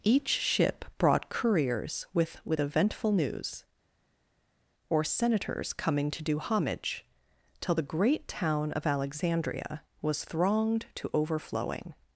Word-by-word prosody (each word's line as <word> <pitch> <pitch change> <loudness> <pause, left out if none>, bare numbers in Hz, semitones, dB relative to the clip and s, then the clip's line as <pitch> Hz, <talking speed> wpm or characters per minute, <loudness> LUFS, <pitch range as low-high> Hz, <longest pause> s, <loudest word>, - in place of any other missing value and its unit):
Each 250 +7 +4
ship - - +2
brought - - +4
couriers 155 - 0
with 165 -1 0
with 160 -1 -1
eventful 205 +9 +1
news, 165 -9 -1 1.2
or 155 -1 +3
senators 230 +5 0
coming 145 -2 0
to 155 - -6
do 155 -1 0
homage, 215 +6 -1 0.5
till 175 - 0
the 165 - +1
great 195 - +1
town 150 -4 -1
of - - -4
Alexandria 150 +2 -1 0.2
was 155 -1 0
thronged 220 +6 +1
to - - -6
overflowing. 155 +1 -2
160 Hz, 120 wpm, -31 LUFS, 150-205 Hz, 1.2 s, Each